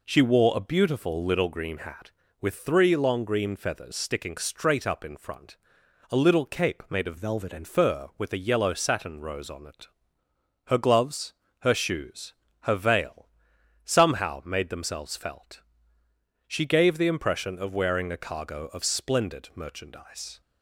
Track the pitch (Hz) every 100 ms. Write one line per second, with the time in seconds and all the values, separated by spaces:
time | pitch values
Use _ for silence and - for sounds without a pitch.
0 | - 147 123 123 113 107 98 170 196 139
1 | 87 82 87 92 90 80 80 78 82 76
2 | - _ _ _ 98 - - 170 180 165
3 | 135 120 107 104 101 98 95 78 64 -
4 | - 113 90 82 - - 160 139 110 85
5 | 76 71 - 67 - - _ _ _ _
6 | _ 127 156 170 135 - 160 - - 95
7 | - 101 107 110 95 80 80 - 151 71
8 | 67 - 104 98 95 120 98 85 - 113
9 | 90 76 78 73 73 69 73 _ - _
10 | _ _ _ _ _ _ - 127 123 117
11 | 131 - - _ _ _ 127 113 - 82
12 | 65 - - _ _ _ - 101 110 113
13 | 71 - _ _ _ _ _ _ - -
14 | 165 113 90 71 87 92 90 87 82 80
15 | 73 - 80 69 _ - _ _ _ _
16 | _ _ _ _ _ - 151 156 180 160
17 | 170 160 107 82 95 90 98 98 92 90
18 | 90 85 - 80 78 76 80 90 - -
19 | - 131 101 69 - - 76 - 73 -
20 | - - - - _ _